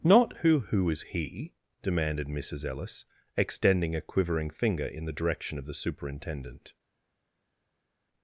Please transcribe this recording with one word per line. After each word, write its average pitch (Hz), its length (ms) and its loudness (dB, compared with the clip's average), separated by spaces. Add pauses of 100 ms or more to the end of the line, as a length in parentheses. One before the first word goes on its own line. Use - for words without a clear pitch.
"Not 214 340 6
who 160 240 4
who 95 280 2
is 80 140 0
he?" 90 500 -6 (300)
demanded 78 440 0
Missus 71 380 -4
Ellis, 71 400 -6 (320)
extending 90 580 2
a 80 60 0
quivering 82 480 0
finger 85 360 -2
in 80 200 -8
the 80 80 -4
direction 80 460 -2
of 69 80 -8
the 73 80 -6
superintendent. 71 1000 -6 (1500)